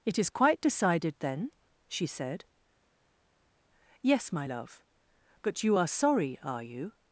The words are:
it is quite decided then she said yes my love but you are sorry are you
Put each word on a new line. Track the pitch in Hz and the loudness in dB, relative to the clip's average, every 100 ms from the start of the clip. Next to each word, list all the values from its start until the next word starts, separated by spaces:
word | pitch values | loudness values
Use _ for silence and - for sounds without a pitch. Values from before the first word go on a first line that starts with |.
it | - 214 | -2 0
is | 185 | -2
quite | - 277 - | 2 2 4
decided | 311 - 185 170 165 - | 0 2 2 2 0 -4
then | 143 135 254 _ _ _ _ | -4 -4 -6 _ _ _ _
she | - 151 | -6 -6
said | - 127 147 - _ _ _ _ _ _ _ _ _ _ _ _ _ _ _ | -6 -8 -8 -12 _ _ _ _ _ _ _ _ _ _ _ _ _ _ _
yes | 254 277 - | 2 2 0
my | 156 | -6
love | 139 123 120 - _ _ _ _ _ _ | -4 -8 -8 -16 _ _ _ _ _ _
but | 220 - | -6 0
you | 214 | 2
are | 202 170 | 4 2
sorry | - 285 269 143 127 | 2 2 4 0 -4
are | 143 123 | -8 -8
you | 117 120 180 _ _ | -8 -10 -10 _ _